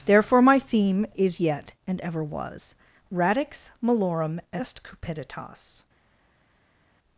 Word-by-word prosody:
Therefore 215 Hz, +5 st, +6 dB
my 270 Hz, +2 st, +9 dB
theme 205 Hz, -5 st, +1 dB
is 190 Hz, -3 st, +1 dB
yet, 155 Hz, -5 st, -2 dB
and 185 Hz, -2 st, -5 dB
ever 165 Hz, -2 st, -5 dB
was, 150 Hz, -, -9 dB, 0.4 s
Radix 200 Hz, +11 st, -1 dB
malorum 175 Hz, -9 st, 0 dB
est 255 Hz, -, -7 dB
cupiditas. -, -, -12 dB
190 Hz, 100 wpm, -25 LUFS, 170-230 Hz, 0.4 s, my